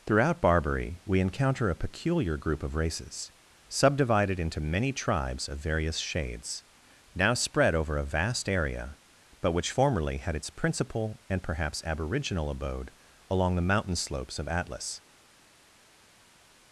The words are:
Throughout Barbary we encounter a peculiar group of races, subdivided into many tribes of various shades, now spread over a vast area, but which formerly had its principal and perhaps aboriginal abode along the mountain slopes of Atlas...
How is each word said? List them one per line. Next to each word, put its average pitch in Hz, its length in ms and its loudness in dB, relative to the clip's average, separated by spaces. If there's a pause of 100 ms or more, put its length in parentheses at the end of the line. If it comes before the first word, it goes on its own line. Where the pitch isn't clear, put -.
Throughout 127 340 4
Barbary 73 640 4
we 95 140 4
encounter 127 500 2
a 78 60 2
peculiar 143 600 -2
group 73 280 0
of 69 120 -4
races, - 560 -4 (380)
subdivided 113 680 2
into 82 200 -2
many 87 320 0
tribes 67 560 -4
of 71 120 -8
various 78 380 -2
shades, - 680 -6 (500)
now 104 220 2
spread 120 400 2
over 78 220 0
a 73 60 0
vast 82 460 -2
area, 67 480 -2 (440)
but 92 100 2
which 85 200 0
formerly 87 480 2
had 76 200 -4
its - 140 -6
principal 117 680 -2 (100)
and 92 140 0
perhaps 78 400 -4
aboriginal 80 680 -2
abode 65 420 -6 (380)
along 92 280 4
the 87 40 4
mountain 95 360 2
slopes - 420 -6
of 78 80 -4
Atlas... 78 540 -4 (1700)